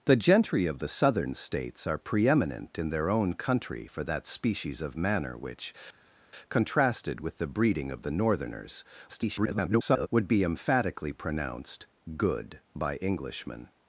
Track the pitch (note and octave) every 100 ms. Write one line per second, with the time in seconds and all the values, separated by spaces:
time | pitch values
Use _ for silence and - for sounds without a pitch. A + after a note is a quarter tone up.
0 | - B2+ E3+ G3+ - A#2+ E2+ C#2 D2 -
1 | C#3 G#2 C2 C2 - D2+ B1 - F2+ D#2
2 | - G#2+ A2+ D3+ D#2+ A1+ - - D#2+ D#2
3 | E2 A2 F#2+ E2+ - B2+ - A#1 A1 -
4 | D2 D#2 - - B2 G2 D2+ C#2+ D#2 C#2
5 | F2+ G2+ C2+ A#1+ B1+ B1+ - - - -
6 | _ _ _ - - B2 A2 - C3 A#2
7 | D2+ B1+ D#2+ - D#2 D2+ A2+ D2+ C2+ B1+
8 | C#2+ D#2+ A2+ F2 A#1+ A1 G1+ - - -
9 | - - A2 - G#2+ G#2+ F2+ A2+ - C3+
10 | - A#2 F#2 A2 F2+ E2 - C3 F#2 -
11 | D2+ C#2+ E2 D#2 C2+ B1 - - - _
12 | - D#2 G2 B1 G#1 - _ - D2 C#2+
13 | F#2+ F2+ C2 - - A#1 B1 _